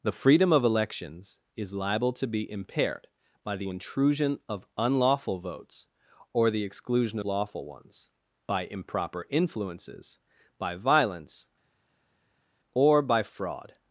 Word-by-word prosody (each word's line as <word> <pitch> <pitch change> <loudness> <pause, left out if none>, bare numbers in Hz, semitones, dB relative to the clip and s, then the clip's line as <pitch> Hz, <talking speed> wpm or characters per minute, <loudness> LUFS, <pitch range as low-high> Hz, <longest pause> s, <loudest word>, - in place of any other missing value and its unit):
The - - +1
freedom 165 +7 +6
of 145 -6 +6
elections 100 -6 -2
is 105 -5 -7
liable 105 +5 0
to 125 - -4
be 110 -3 -4
impaired 100 -2 -3 0.4
by 105 - -4
the 95 0 -6
intrusion 140 +9 0
of 105 -4 -6
unlawful 130 -1 +2
votes 90 0 -12 0.5
or 115 -1 +4
the 110 -1 -1
exclusion 115 +2 -1
lawful 100 +1 -3
ones, - - -17 0.4
by - - -1
improper - - -6
influences, 110 - -4 0.4
by 90 - -4
violence, 100 - +2 1.3
or 150 +3 +6
by 115 -4 +3
fraud. - - -8
110 Hz, 120 wpm, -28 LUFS, 100-135 Hz, 1.3 s, freedom